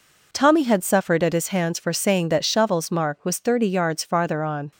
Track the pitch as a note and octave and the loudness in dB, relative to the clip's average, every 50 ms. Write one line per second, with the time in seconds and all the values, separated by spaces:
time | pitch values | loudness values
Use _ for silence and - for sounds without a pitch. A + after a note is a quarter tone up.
0 | _ _ _ _ _ _ _ - C4 D4 D#4 E4+ C#4+ A#3 A3+ F#3 - - G#3 G3 | _ _ _ _ _ _ _ 2 4 4 6 4 4 2 0 0 2 2 0 0
1 | - - E3+ D#3+ E3+ E3 F3 E3+ - - - F#3 E3+ E3 F3 - - E3+ E3 - | 2 2 0 2 2 0 0 -2 -2 -2 -2 -2 -2 -2 -4 -4 -6 -4 -4 -2
2 | - G#3+ G3 F#3 E3+ D#3+ E3 D3 - - - A3 A3 G#3+ F#3+ E3 D#3+ - F3 E3+ | 0 0 2 2 2 0 0 0 0 0 0 0 0 2 0 -2 -2 -2 -2 -2
3 | D#3+ D3 D3 _ _ F3+ F3 - _ A#3 A#3+ B3 A#3 G3 F#3 F#3 E3+ E3 D#3+ - | -2 -2 -4 _ _ -6 -6 -4 _ -2 0 0 0 0 0 0 0 0 -2 -4
4 | - _ F#3 E3+ F3 E3 E3 D3+ D#3 D#3 D3+ D3 C#3+ C#3+ _ | -6 _ -2 -2 0 0 -2 -4 -4 -4 -4 -6 -8 -8 _